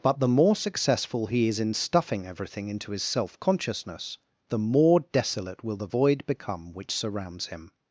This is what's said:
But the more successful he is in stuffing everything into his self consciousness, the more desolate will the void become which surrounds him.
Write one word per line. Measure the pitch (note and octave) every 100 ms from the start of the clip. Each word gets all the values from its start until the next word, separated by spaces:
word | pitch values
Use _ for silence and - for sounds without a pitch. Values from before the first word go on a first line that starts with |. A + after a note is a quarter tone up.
But | C3+ C#3
the | B2+
more | B2+ F#3
successful | G#3+ G#3 - - A#2+ - A#2+ G#2+
he | A#2+ A2+
is | G#2+
in | A2
stuffing | G#2+ - E3+ - G#2
everything | F#2 F2+ F#2+ - G2+
into | G#2 -
his | G2+
self | - B2+ G2 -
consciousness, | - F#3+ - G#2+ - E2 - - _ _ _
the | A2+
more | G#2+ C3+ D#3+ F3 -
desolate | C3 - - F#2 F2+
will | A2+
the | G2+
void | G2+ A#2+ C#3 C#3 -
become | B2 - F2+ E2+
which | F2+ G2
surrounds | - A2 G2+ F#2 F2 -
him. | E2+ E2 _ _